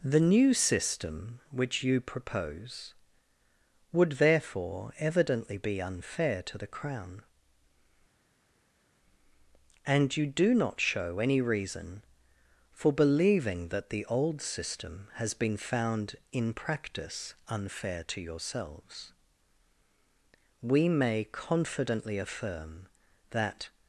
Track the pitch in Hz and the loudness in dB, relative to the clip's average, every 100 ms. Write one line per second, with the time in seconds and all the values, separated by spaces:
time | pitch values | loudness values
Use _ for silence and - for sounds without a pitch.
0 | 135 151 165 214 269 247 - 101 - - | 4 4 6 8 6 4 4 2 0 -4
1 | 82 80 101 120 _ 127 127 - 131 131 | -6 -8 -10 -14 _ -4 -2 0 2 2
2 | - 135 - 107 80 73 120 - - - | 0 -10 -4 -4 -4 -8 -12 -14 -16 -20
3 | _ _ _ _ _ _ _ _ _ 170 | _ _ _ _ _ _ _ _ _ 2
4 | 175 135 151 160 - 95 87 90 104 - | 4 6 6 6 2 -6 -6 -6 -10 -4
5 | 156 175 151 120 113 101 107 98 92 90 | 0 2 2 0 -2 -6 -4 -4 -4 -8
6 | - - 160 95 - 98 101 - 147 127 | -8 -2 0 -2 -6 -10 -10 -8 -8 -8
7 | 92 95 _ _ _ _ _ _ _ _ | -10 -16 _ _ _ _ _ _ _ _
8 | _ _ _ _ _ _ _ _ _ _ | _ _ _ _ _ _ _ _ _ _
9 | _ _ _ _ _ - _ _ - 139 | _ _ _ _ _ -20 _ _ 2 4
10 | 135 156 147 135 202 247 147 - - - | 4 2 -2 4 4 6 2 0 -2 0
11 | 87 90 120 135 120 107 95 87 85 101 | -2 0 2 2 4 0 0 -8 -10 -14
12 | - _ _ _ _ _ _ - 151 143 | -18 _ _ _ _ _ _ 0 2 6
13 | 147 143 190 202 117 87 85 101 - 107 | 4 6 6 4 2 -4 -4 -6 -4 -6
14 | 101 120 156 151 - - - - 80 85 | -2 0 0 -2 -8 -8 -8 -8 -10 -12
15 | 98 - 113 - 113 104 - 123 117 110 | -14 -6 -6 0 -2 -2 -2 0 0 0
16 | 104 - _ 127 117 113 - 151 - - | -4 -8 _ -2 -2 -2 -4 -6 -6 -10
17 | - - - - - 110 98 - 101 87 | -10 -10 -12 -16 -6 -6 -4 -6 -6 -6
18 | 82 - 82 82 - 127 82 73 _ - | -8 -8 -8 -8 -6 -6 -8 -12 _ -18
19 | - _ _ _ _ _ _ _ _ _ | -18 _ _ _ _ _ _ _ _ _
20 | _ _ _ _ _ _ 120 139 170 160 | _ _ _ _ _ _ 2 4 6 4
21 | 123 110 107 - - 165 160 - 123 113 | 4 2 -2 -8 0 0 0 -2 -2 -2
22 | 110 101 92 - 107 80 80 82 92 _ | -2 -6 -6 -6 -6 -6 -10 -14 -20 _
23 | _ _ _ 117 107 - - _ | _ _ _ -2 -2 -4 -16 _